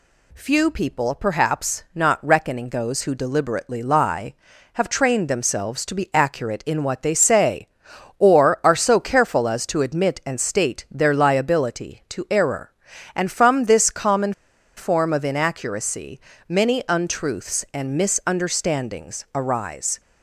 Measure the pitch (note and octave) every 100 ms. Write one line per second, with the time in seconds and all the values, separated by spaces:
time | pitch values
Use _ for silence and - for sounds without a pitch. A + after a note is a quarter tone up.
0 | _ _ _ - - D4 D#4 - C#3+ -
1 | A#2+ C#3+ G#3 E3 A#2 C#3+ - - _ E3
2 | D#3 - C#3 D#3 - B2 A#2+ B2+ A#2 C3+
3 | - C3 C3 C#3+ C3+ G#2+ - A#2+ B2 D3+
4 | A#2 E2+ A#2 - _ - _ - A3+ -
5 | C4 A#3+ D#3 B2 A#2+ A2 G2+ B2+ - F#3+
6 | F#3 D3 C#3+ - A2+ G#2+ - D#3 C#3 B2+
7 | D#3 D#3+ - A3 D3+ F#2+ - _ - -
8 | - _ G3 D#3+ C#3 F3 D#3 E3 - A3+
9 | - C4 A#3 C3+ A#2 A#2 - D#3+ C3 D#3
10 | F#3+ - - B2+ - G#3 D#3 - - C3+
11 | D3 C#3+ C#3+ C3+ C3+ E3+ B2 - - -
12 | _ - - G#3 D#3 G2 - _ _ -
13 | - - F#3 - A#3+ C4+ A3 A3 - -
14 | G#3+ G3+ G3+ G3 _ _ _ - - E3
15 | D#3+ D3+ C#3+ C#3+ D#3+ - B2 G2+ - -
16 | C#2+ - - - _ F3+ A3 B3+ - E3+
17 | F3 - D#3 F#2+ - - - C#3+ C3+ C#3+
18 | G3 - - F3+ F3 - F#3 D3 A#2+ F#2
19 | D#2+ - - C#3 C3 A#2+ G2 D2 - -
20 | _ _